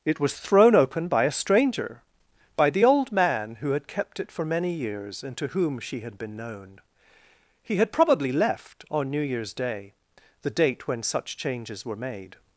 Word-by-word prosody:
It 155 +1 -1
was 145 -1 0
thrown 210 +3 +7
open 165 +6 +3
by - - +3
a - - +2
stranger, 225 - +1 0.5
by 150 -2 +5
the 195 +9 +4
old 270 0 +5
man 115 - +1
who 145 - -3
had 140 +1 -2
kept 200 - -6
it - - -7
for 165 - -5
many 170 +2 -2
years, 105 - -7
and 130 -2 -10
to 140 - -3
whom 165 -7 -2
she 120 +3 -8
had 115 -3 -12
been 110 -1 -10
known; 100 -4 -12 0.8
he 210 - -3
had 220 +4 +2
probably 285 - +3
left 140 - -2
on 145 -3 -2
New 145 +1 -2
Year's 115 -9 -5
Day, 105 -6 -6 0.5
the - - -3
date - - 0
when - - -3
such - - -3
changes 115 -6 -7
were 110 -3 -7
made. 105 -6 -10
140 Hz, 190 wpm, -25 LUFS, 115-175 Hz, 0.8 s, thrown